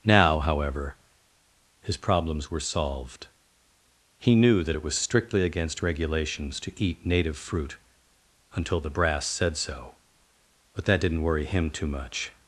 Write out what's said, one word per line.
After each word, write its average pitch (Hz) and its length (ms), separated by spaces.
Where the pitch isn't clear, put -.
Now, 90 360
however, 73 560
his - 140
problems 80 540
were 80 100
solved. 67 680
He 120 160
knew 113 300
that 78 120
it 78 100
was 76 140
strictly - 460
against 85 400
regulations 78 760
to - 160
eat 87 280
native 85 320
fruit 76 400
until 85 240
the 78 100
brass 76 380
said 82 300
so, - 380
but 92 120
that 95 160
didn't 82 220
worry 78 220
him 82 240
too 76 180
much. 69 440